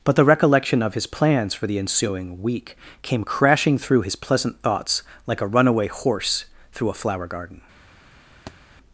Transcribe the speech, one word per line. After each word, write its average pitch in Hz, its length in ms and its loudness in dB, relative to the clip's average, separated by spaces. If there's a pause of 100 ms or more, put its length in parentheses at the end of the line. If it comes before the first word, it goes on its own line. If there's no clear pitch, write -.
But 139 120 2
the 139 100 6
recollection 143 560 4
of 107 140 -4
his 110 100 -4
plans 139 480 0
for - 140 -6
the 101 120 -4
ensuing 92 640 -4
week 117 360 -6 (240)
came 113 240 -4
crashing 143 520 4
through 123 260 2
his 95 120 -6
pleasant - 460 -4
thoughts - 420 -2 (240)
like 117 140 -4
a 104 60 -2
runaway 113 400 2
horse - 580 -4 (260)
through 110 180 -4
a 95 100 -8
flower 92 280 -6
garden. 87 340 -12 (1300)